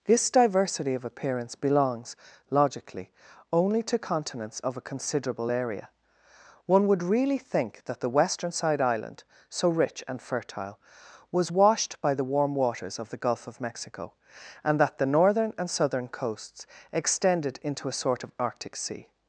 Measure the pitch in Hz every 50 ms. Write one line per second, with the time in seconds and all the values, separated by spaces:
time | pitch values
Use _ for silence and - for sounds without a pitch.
0 | _ - 220 240 - - - 262 247 220 185 190 196 185 - - 147 139 131 123
1 | 127 117 _ - - 139 127 123 120 117 - _ - 139 143 143 139 131 120 113
2 | 120 - - _ - - - _ _ _ 131 143 147 139 - - _ - - 98
3 | 92 _ _ _ - - - - - _ - 170 180 196 214 226 220 - 247 226
4 | - - 180 156 151 - - 123 107 110 - - - 131 123 127 _ - 139 131
5 | - - - 147 123 135 113 - 117 120 120 123 127 117 104 - - - _ _
6 | _ _ _ _ _ _ - - - - - _ _ - 185 196 202 202 202 175
7 | 175 175 208 240 269 277 277 254 - _ - 170 127 104 - - _ - 123 _
8 | - 123 120 143 165 190 - - - 175 170 - - 160 147 139 135 123 117 110
9 | 117 110 110 - - _ _ _ _ _ - - - 175 165 165 147 - - -
10 | - - 131 123 - - 135 120 104 - - 104 98 98 104 _ _ _ - -
11 | - - - - - _ - 180 180 170 170 185 196 208 220 - - - - _
12 | - 147 139 131 135 127 139 143 143 143 143 139 131 120 113 - - 95 - -
13 | 113 - - 120 - 123 117 - - 123 113 - 123 117 - - - 123 - -
14 | 87 - _ _ _ _ - - - - - - - 151 151 147 147 139 _ -
15 | 139 135 143 156 180 196 208 226 220 220 - - 180 175 - - 160 135 135 127
16 | 123 123 - - 135 117 107 - - - _ - - _ - - - _ - 165
17 | 156 - - - - 185 180 170 147 135 127 - - 147 139 - - 135 - -
18 | - 135 123 120 - - _ - 123 117 - _ - - - - - - 110 -
19 | - _ _ _ _